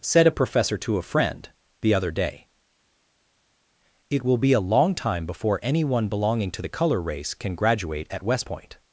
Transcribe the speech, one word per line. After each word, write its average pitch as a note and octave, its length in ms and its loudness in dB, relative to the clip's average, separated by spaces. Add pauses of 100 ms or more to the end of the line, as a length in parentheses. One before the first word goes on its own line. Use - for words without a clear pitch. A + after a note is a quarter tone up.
Said E3 220 6
a E3 60 8
professor A#2 480 0
to G#2+ 180 -2
a F2 60 -2
friend, - 440 -2 (340)
the G#2+ 120 2
other F#2+ 160 0
day: F2 380 -4 (1600)
"It C#3 140 -2
will B2 140 2
be C3+ 160 4
a A2 60 4
long A#2+ 360 2
time F2 300 -2
before F#2+ 360 -2
any D#3 220 0
one A#2+ 240 0
belonging G#2+ 440 0
to - 100 -10
the F2 80 -6
color C#3 340 0
race D2+ 320 -6
can F#2 220 -6
graduate F#2 560 -2
at F#2+ 100 -8
West A#2+ 260 -2
Point."' - 340 -12 (140)